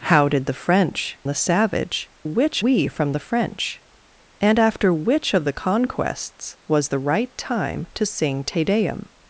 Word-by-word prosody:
How 150 -5 +6
did 140 -2 0
the 135 - -1
French 175 +4 +1
the 140 - -2
savage, 185 +2 +1
which 230 - 0
we 245 +3 +3
from 150 -3 -2
the 150 - -1
French, 235 +11 -3 0.6
and 215 +3 +4
after 220 -4 +4
which 240 - +1
of 185 -7 +2
the 145 - +1
conquests 220 - -3
was 150 -2 +2
the 140 - -1
right 165 - -1
time 220 - -4
to 215 - 0
sing 140 -8 -2
Te 160 +3 -1
Deum? 210 +4 -1
175 Hz, 160 wpm, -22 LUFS, 145-220 Hz, 0.6 s, How